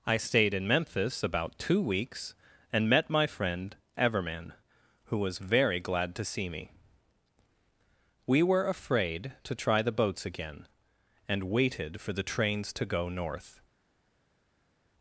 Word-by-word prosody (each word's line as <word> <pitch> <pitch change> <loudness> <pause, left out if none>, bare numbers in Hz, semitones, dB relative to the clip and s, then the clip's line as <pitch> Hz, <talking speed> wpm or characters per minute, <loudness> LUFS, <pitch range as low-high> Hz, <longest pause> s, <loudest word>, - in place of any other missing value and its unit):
I 115 -1 +3
stayed 110 -2 +4
in 95 0 -2
Memphis 150 +7 +1
about - - -2
two 180 +5 +2
weeks 110 - -3 0.4
and 110 0 +3
met 155 +6 +6
my 155 -1 +4
friend 95 -3 -4 0.2
Everman, 90 -9 0 0.5
who - - -3
was 95 -3 -2
very 95 -1 +3
glad 90 -1 -2
to 110 - -5
see 95 0 -3
me. 80 -2 -10 1.5
We 130 +5 +5
were 190 +2 +4
afraid 125 - -1
to 130 - -5
try 110 -2 +3
the 120 +2 0
boats 105 -5 0
again - - -9 0.6
and 100 -1 -1
waited 115 -5 0
for 105 - -6
the 95 +1 -2
trains 105 0 -1
to - - -3
go 90 -3 -2
North. 90 -3 -7
105 Hz, 140 wpm, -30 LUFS, 90-125 Hz, 1.5 s, met